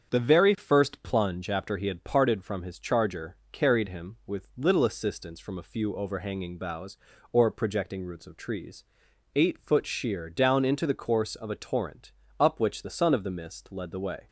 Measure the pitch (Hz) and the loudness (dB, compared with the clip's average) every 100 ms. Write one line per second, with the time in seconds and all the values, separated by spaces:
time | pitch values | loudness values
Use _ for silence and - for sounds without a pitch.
0 | _ 123 120 160 196 202 - 143 139 - | _ -2 6 6 6 2 4 4 4 -2
1 | - 120 101 87 92 98 - 98 98 87 | 0 2 2 -2 -2 -4 -2 -4 -2 -4
2 | - 143 131 107 - 95 90 - - 120 | 0 2 4 2 -2 -8 -8 -12 0 2
3 | 110 90 80 - _ - 143 117 98 90 | 2 -2 -10 -14 _ 0 2 2 0 -8
4 | 87 113 - 98 - 123 147 190 120 - | -12 -14 -8 -8 -8 -2 2 4 2 0
5 | 107 - 85 82 - 92 - 110 107 98 | -4 -4 -14 -12 -10 -10 -8 -4 -4 -4
6 | 101 92 101 98 87 87 87 82 95 - | -4 -6 -6 -6 -8 -8 -8 -8 -10 -16
7 | _ - _ 120 117 - 110 101 95 95 | _ -20 _ 4 4 2 -2 -2 -2 -6
8 | 90 85 - 80 - 104 - - _ _ | -8 -10 -16 -14 -8 -8 -8 -16 _ _
9 | _ _ _ 143 175 - - 147 - - | _ _ _ 0 0 0 0 0 0 -6
10 | 123 92 82 85 131 135 131 143 156 135 | -4 -4 -6 2 4 4 2 0 -2 -2
11 | - 113 110 - 107 104 - 127 85 - | 0 0 0 -6 -8 -8 -4 -4 -4 -10
12 | - _ _ _ 151 - 110 - 92 - | -20 _ _ _ 0 2 -2 -2 -12 0
13 | 170 131 95 90 82 - - 95 90 95 | 2 2 0 -8 -10 -16 -12 -10 -8 -6
14 | 95 85 - | -6 -8 -10